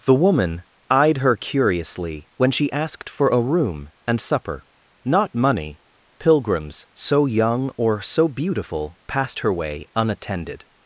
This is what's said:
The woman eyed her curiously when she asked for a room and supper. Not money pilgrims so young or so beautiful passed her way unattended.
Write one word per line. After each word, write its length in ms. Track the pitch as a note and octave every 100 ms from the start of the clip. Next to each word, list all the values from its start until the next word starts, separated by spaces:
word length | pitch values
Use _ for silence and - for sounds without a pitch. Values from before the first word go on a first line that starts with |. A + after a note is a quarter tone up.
The 100 | -
woman 480 | C3 F#3 D#3+ F2 E2 - _ _
eyed 300 | C3+ D3+ C#3+
her 160 | C3
curiously 920 | A2+ - C#3 A#2 E2+ D#2+ - E2+ D#2 - -
when 140 | B2+
she 200 | C#3 D3
asked 380 | C#3+ D#3 - -
for 180 | - C#3
a 100 | A#2+
room 520 | A#2+ F3 A#2+ D2+ D2 _ -
and 120 | A#2
supper. 460 | - C#3 - C#2+ _ _ _ _
Not 280 | A#2+ E3+ G#3+
money 460 | A#2 C3 G#2+ D2+ D2+ _ _ _ _
pilgrims 640 | D#3+ D#3 A2 E2+ D2+ - -
so 320 | - - C#3+
young 460 | C#3+ A2 A2+ A#2+ C3+ -
or 220 | A2+ G#2+
so 280 | - - D#3+
beautiful 720 | A#2+ F3 C3 - D#2 D2+ - -
passed 320 | C3+ C3+ -
her 120 | A2+
way 360 | F2 D#2 D2+ -
unattended. 720 | A2+ A2 G2+ - F#2 D#2 C#2 - _